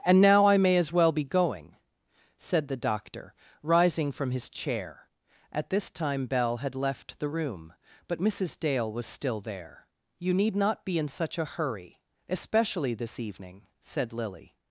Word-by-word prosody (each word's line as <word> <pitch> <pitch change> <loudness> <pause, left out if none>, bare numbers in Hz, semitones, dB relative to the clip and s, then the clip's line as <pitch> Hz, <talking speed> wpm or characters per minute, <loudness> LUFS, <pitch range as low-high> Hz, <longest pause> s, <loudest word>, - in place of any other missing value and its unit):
"And 180 +1 +7
now 200 +1 +9
I 200 0 +7
may 185 -2 +5
as 170 -3 +2
well 170 -1 +6
be 155 -1 -1
going," 140 - 0 0.6
said 155 -5 -1
the 135 -3 -5
doctor, 105 -1 -4 0.3
rising 165 -2 +3
from 135 -1 -3
his 125 -1 -4
chair. - - -6 0.4
At 150 0 -4
this 200 +2 -1
time 140 -5 -2
Bell 120 -2 0
had 140 +2 -4
left 135 0 -4
the 150 - -2
room, 120 - -5 0.3
but 175 - -3
Missus 195 -2 -1
Dale 130 -8 0
was 120 +2 -5
still 120 -5 -4
there. 95 -6 -10 0.3
"You 180 0 0
need 200 +3 +2
not 205 +2 +1
be 185 -3 -1
in 155 -2 0
such 160 +4 -4
a 160 -2 -3
hurry, 115 - -5 0.3
especially 185 - 0
this 115 +2 -7
evening," 95 -3 -10 0.2
said 135 -6 -4
Lily. 115 -4 -7
145 Hz, 170 wpm, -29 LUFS, 120-175 Hz, 0.6 s, now